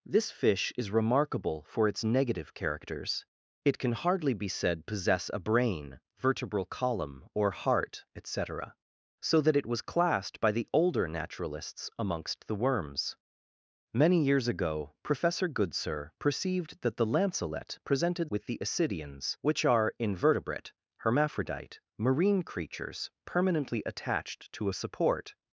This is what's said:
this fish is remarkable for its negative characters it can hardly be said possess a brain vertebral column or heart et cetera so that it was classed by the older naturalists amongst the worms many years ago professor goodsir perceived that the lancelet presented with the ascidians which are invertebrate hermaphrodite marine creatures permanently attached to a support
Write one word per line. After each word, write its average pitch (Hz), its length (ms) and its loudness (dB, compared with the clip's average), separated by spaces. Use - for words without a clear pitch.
this 196 280 2
fish - 440 2
is 110 140 -4
remarkable 110 760 0
for 110 200 2
its 101 160 -2
negative 113 520 0
characters 76 680 -4
it 135 140 4
can 123 140 0
hardly 151 420 0
be 101 140 -2
said 87 400 -2
possess 95 500 0
a 101 80 -4
brain 92 580 0
vertebral 107 460 0
column 82 720 -4
or 104 180 2
heart - 540 0
et 90 100 -12
cetera 80 500 -6
so 160 200 4
that 143 160 4
it 143 80 2
was 117 160 -2
classed 165 580 0
by 107 140 2
the 117 180 -2
older 135 380 2
naturalists 78 800 -6
amongst 87 480 -4
the 110 80 -2
worms 101 600 -2
many 160 320 4
years 135 240 2
ago 80 440 -2
professor 170 480 0
goodsir 85 680 -2
perceived 180 640 -2
that 117 160 0
the 110 140 2
lancelet 127 720 -2
presented 165 480 0
with 104 160 -2
the 123 160 -4
ascidians 82 800 -4
which 151 200 0
are 117 360 4
invertebrate 104 760 0
hermaphrodite 110 760 0
marine 160 420 4
creatures - 680 -8
permanently 165 580 0
attached - 680 -4
to 101 160 -2
a 95 40 0
support 104 640 -2